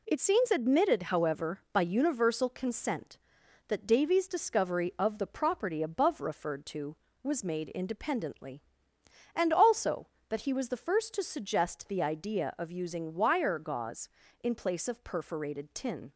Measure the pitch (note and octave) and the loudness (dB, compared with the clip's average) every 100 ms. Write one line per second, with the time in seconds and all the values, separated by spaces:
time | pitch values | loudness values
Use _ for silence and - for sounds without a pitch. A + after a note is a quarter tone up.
0 | - D4+ - G#4 B4+ E4+ A#3 C#4+ G4 A3 | -2 -2 4 4 4 2 4 4 4 2
1 | F3 F3+ E3 D#3 D#3+ F#3+ _ G3+ F3 G#3 | 2 2 2 2 -4 -6 _ 0 2 2
2 | E4 B3 A#3 A3+ B3 - B3+ - - D#3+ | 2 4 2 2 -4 -2 -6 -4 -4 -6
3 | - - _ _ _ _ _ G3 F#3+ A#3+ | -8 -20 _ _ _ _ _ -6 4 4
4 | D4 F#4 F#4 F4 - G#3+ F#3 F3 F3 - | 6 2 2 -6 0 0 2 0 -2 0
5 | G#3 G#3+ F#3+ - D4+ F4+ F#3+ D#3 D#3 E3 | -2 0 -6 0 0 0 -4 -2 -4 2
6 | D#4 D#4 D3+ D3 D#3 C#3 - D3+ D3 D#3 | 2 2 -6 -6 -6 -6 -8 -8 -8 -10
7 | _ _ C4+ D4 F3+ D#3 D#3 - F#3 A3 | _ _ -6 -4 -2 -4 -4 -6 -6 -6
8 | - B3+ D#3+ - C#3+ B2+ _ _ _ _ | -4 -2 -4 -8 -14 -14 _ _ _ _
9 | _ _ - - E4+ - A4+ G#4+ - - | _ _ -10 0 2 8 6 6 0 -4
10 | - _ _ A3 - C4 B3+ B3 - G#4 | -10 _ _ -4 -2 -2 -2 -6 0 -2
11 | - - F4+ D4 G3+ G#3 E3+ - - G3 | 0 -6 -4 -8 -2 0 0 -4 -6 -2
12 | D3+ D#3 F#3+ G#3+ C#3+ - E3 F3 F3+ E3 | -2 -2 -4 -2 -2 -4 -8 -6 -6 -6
13 | D#3+ E3 A3 F4+ C4 D#3+ D#3+ B2+ A#2 - | -6 0 2 2 0 -2 -4 -4 -4 -8
14 | - _ - _ A#3+ A#3 F#3 F3 - A#3 | -14 _ -20 _ -4 -2 -4 -2 -4 -8
15 | - F3 - D#3+ D3 C#3+ D3 - C4 D3 | -6 -6 -4 -6 -4 -6 -10 -8 -6 -6
16 | - | -10